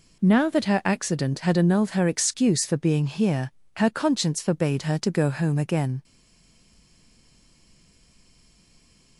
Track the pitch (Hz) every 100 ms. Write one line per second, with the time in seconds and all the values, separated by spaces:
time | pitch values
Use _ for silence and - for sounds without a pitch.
0 | _ _ 185 226 311 311 202 202 185 202
1 | - 160 135 139 175 175 175 190 214 190
2 | 175 160 - - 254 160 - 156 165 151
3 | 147 156 214 139 131 - - - 220 -
4 | 311 262 170 147 - 165 151 139 156 156
5 | 202 170 147 135 165 147 147 165 135 131
6 | _ _ _ _ _ _ _ _ _ _
7 | _ _ _ _ _ _ _ _ _ _
8 | _ _ _ _ _ _ _ _ _ _
9 | _